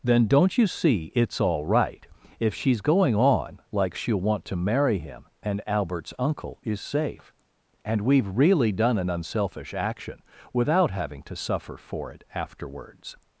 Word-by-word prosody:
'Then 120 -2 +5
don't 145 - +5
you 235 -3 +6
see 115 - +1
it's 120 -2 +1
all 75 - +1
right. - - +1 0.3
If 110 -3 0
she's 125 -5 +1
going 155 - +4
on 130 +6 +2
like 95 -4 0
she'll 105 -6 -1
want 105 +2 0
to - - -5
marry 110 +6 +2
him, - - -12 0.2
and 100 -1 -2
Albert's 95 -6 -2
uncle 140 +4 -3
is 105 -3 -3
safe. 150 +1 -4 0.5
And 110 0 0
we've 115 -5 +2
really 140 - +5
done 115 +3 +2
an 90 -2 -1
unselfish 85 -2 -4
action - - -5 0.3
without 150 +8 +3
having 75 -7 -6
to - - -11
suffer - - -4
for - - -8
it - - -20
afterwards. 70 +1 -9
110 Hz, 160 wpm, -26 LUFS, 95-135 Hz, 0.5 s, you